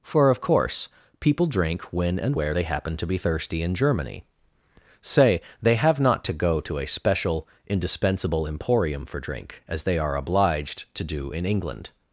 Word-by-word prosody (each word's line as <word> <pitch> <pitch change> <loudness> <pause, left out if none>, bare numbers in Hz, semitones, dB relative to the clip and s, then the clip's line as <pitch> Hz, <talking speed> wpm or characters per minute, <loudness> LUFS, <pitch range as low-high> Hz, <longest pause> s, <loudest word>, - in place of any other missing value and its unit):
For, 145 -4 +4
of 130 - +2
course, - - +2 0.3
people 150 +4 +3
drink 90 - -1
when 90 +1 0
and 135 +8 -1
where 75 - -1
they 90 +2 0
happen 80 0 -4
to 85 - -3
be 95 +2 -1
thirsty 80 -1 -2
in 85 +2 -1
Germany; 140 +5 -1 0.7
say - - +5 0.2
they 115 +1 +5
have 155 +5 +3
not 125 -3 +3
to - - -1
go 80 0 +1
to - - -6
a - - -4
special, 80 -1 +1 0.2
indispensable 90 -4 0
emporium 75 - -1
for - - -8
drink - - -10
as 80 -1 -4
they 90 -3 +1
are 75 -3 -1
obliged 75 -1 0
to - - -4
do 70 -2 -6
in 85 +4 -4
England. 95 -5 -3
90 Hz, 180 wpm, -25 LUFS, 80-110 Hz, 0.7 s, say